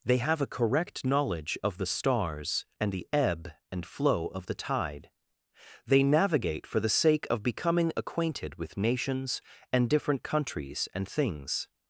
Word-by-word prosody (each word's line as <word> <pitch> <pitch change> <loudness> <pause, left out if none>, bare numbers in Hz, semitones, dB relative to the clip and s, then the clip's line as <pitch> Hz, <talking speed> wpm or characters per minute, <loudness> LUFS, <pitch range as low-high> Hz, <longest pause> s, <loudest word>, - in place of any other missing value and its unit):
They 125 0 +4
have 150 +5 +1
a 140 - +1
correct 125 +7 0
knowledge 130 - 0
of 100 -3 -1
the 95 - -2
stars, 90 - 0
and 105 -3 0
the 95 -2 -6
ebb 90 - +1 0.2
and 90 -2 -5
flow 140 - +1
of 95 -1 -7
the - - -4
tide. 75 -1 -3 0.8
They 135 0 +7
navigate 150 - +3
for 110 - 0
the 110 0 +2
sake 155 -1 +5
of 115 -4 0
becoming 170 +7 +1
acquainted 160 - -3
with 85 +2 -8
nations 130 +4 0 0.3
and 125 -2 +4
different 145 -2 +2
countries 135 - -2
and 95 +1 -4
things. 85 - -2
125 Hz, 155 wpm, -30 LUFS, 90-145 Hz, 0.8 s, They